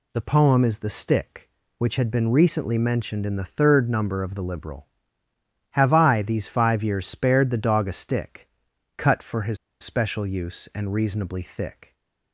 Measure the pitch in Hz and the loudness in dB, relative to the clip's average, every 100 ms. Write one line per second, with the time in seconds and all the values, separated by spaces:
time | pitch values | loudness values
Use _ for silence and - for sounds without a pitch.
0 | _ 117 - 151 147 127 123 110 107 - | _ -8 0 4 4 4 2 0 -4 -4
1 | - 127 - - _ _ _ _ 120 - | 0 -2 -2 -20 _ _ _ _ -2 0
2 | 117 117 113 127 170 - 92 117 120 120 | -2 0 2 4 2 2 -2 0 0 -2
3 | - 104 104 98 92 - 147 143 120 113 | -4 -4 -4 -4 -6 2 4 4 2 -2
4 | 104 95 95 98 90 87 78 69 - _ | -2 -2 -4 -6 -6 -6 -8 -12 -16 _
5 | _ _ _ _ _ _ _ - 135 156 | _ _ _ _ _ _ _ 2 4 6
6 | 160 113 104 110 - 123 113 113 110 98 | 4 2 0 -2 -2 0 2 2 -2 -4
7 | - - 131 131 135 117 113 107 98 - | -6 -2 2 2 2 0 0 0 0 -6
8 | - 120 - - _ _ _ _ _ - | -4 -4 -6 -18 _ _ _ _ _ -2
9 | 143 - - 113 101 107 _ _ - 123 | 0 0 -2 -6 -4 -6 _ _ -6 -2
10 | 107 - 101 95 85 - - 104 101 104 | -2 -4 -4 -4 -6 -8 -12 -8 -4 -2
11 | 110 101 92 92 87 - 90 _ _ _ | -2 -2 -4 -6 -8 -8 -8 _ _ _
12 | _ _ _ | _ _ _